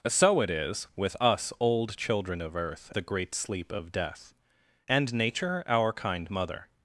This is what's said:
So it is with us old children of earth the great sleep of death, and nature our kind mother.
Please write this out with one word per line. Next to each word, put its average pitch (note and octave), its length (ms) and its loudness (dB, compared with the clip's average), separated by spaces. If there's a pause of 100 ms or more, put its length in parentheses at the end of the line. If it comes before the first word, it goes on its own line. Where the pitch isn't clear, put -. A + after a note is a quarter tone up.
So F3+ 340 6
it G2+ 80 2
is D#2 460 -2
with F#2+ 260 0
us A#2 380 4
old A#2 360 2
children F#2 460 -2
of D#2+ 140 -6
earth E2+ 360 -4
the G#2 100 -2
great F#2 340 -4
sleep - 380 -6
of F2 200 -8
death, - 420 -6 (540)
and C3+ 240 2
nature A#2+ 540 0
our A2+ 260 2
kind F2 360 -4
mother. F#2 380 -4 (180)